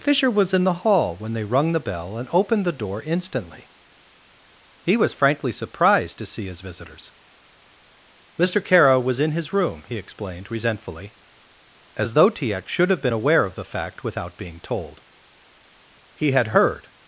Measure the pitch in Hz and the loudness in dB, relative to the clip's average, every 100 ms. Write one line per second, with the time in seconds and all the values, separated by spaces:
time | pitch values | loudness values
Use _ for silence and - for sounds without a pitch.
0 | - 285 262 208 190 185 185 175 226 190 | 2 2 2 2 2 2 2 0 2 4
1 | 101 87 110 113 104 123 165 165 120 87 | 2 -2 -4 -4 0 0 2 -2 -2 -6
2 | 87 113 127 175 202 214 202 139 101 101 | -6 -8 0 0 2 0 -2 -4 -6 -6
3 | 139 175 - 123 87 80 - - - - | -2 -4 -2 -6 -6 -16 -20 -20 -20 -20
4 | - - - - - - - - - 233 | -20 -20 -20 -20 -20 -20 -20 -6 0 2
5 | 185 - 139 147 127 - 113 - 180 196 | 2 4 2 2 -4 -4 -10 2 4 4
6 | 87 - 107 - 95 87 92 85 92 - | 0 -8 -8 -6 -8 -8 -10 -12 -16 -16
7 | - - - - - - - - - - | -20 -20 -20 -20 -20 -20 -20 -20 -20 -20
8 | - - - - 180 202 - 180 139 131 | -20 -20 -16 -2 0 0 4 6 6 6
9 | 127 123 156 160 156 196 165 85 - 117 | 2 0 0 -2 -2 0 0 -4 -8 -8
10 | - - 98 87 92 113 117 107 - 80 | -8 -8 -8 -8 -6 -2 -2 -2 -8 -10
11 | 101 - - - - - - - - - | -14 -18 -20 -20 -20 -20 -20 -20 -14 -4
12 | 117 127 196 220 123 95 - - 180 170 | 0 4 4 4 -4 -4 -4 0 0 2
13 | 131 113 123 160 98 92 95 95 85 - | 0 0 2 2 2 -4 -8 -6 -6 -6
14 | 113 104 87 - 87 85 - 113 78 78 | -8 -6 -8 -10 -12 -12 -6 -6 -6 -14
15 | - - - - _ _ - - _ - | -20 -20 -20 -20 _ _ -20 -20 _ -20
16 | - - 151 131 110 165 165 82 - - | -20 -2 2 2 4 4 4 0 -14 -20